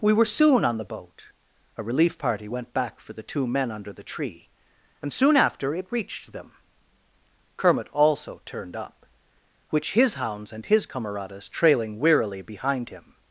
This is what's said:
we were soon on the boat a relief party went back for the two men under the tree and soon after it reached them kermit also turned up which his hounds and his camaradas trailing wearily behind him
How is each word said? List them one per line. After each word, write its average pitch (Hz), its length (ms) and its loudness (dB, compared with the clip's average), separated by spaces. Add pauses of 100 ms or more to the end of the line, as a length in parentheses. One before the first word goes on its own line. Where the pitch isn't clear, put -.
we 214 120 4
were 220 120 6
soon 269 400 6
on 117 120 0
the 110 60 -6
boat - 420 -12 (520)
a 110 60 -6
relief 147 340 0
party 107 300 -4
went 117 260 -6
back 120 280 -4
for - 120 -14
the 110 80 -10
two 135 260 -2
men 127 240 0
under 101 220 -8
the 98 120 -16
tree 107 440 -8 (540)
and 143 100 -4
soon 294 220 4
after 143 400 0
it 185 160 -8
reached - 400 -6
them 95 220 -12 (1040)
kermit 143 360 2
also 139 520 0
turned 98 320 -10
up - 280 -12 (680)
which 151 220 -2
his 240 220 4
hounds 107 380 -6
and 110 120 -10
his 214 220 2
camaradas 101 600 -6
trailing 117 500 2
wearily 117 420 2
behind 123 500 -4
him 90 280 -16 (140)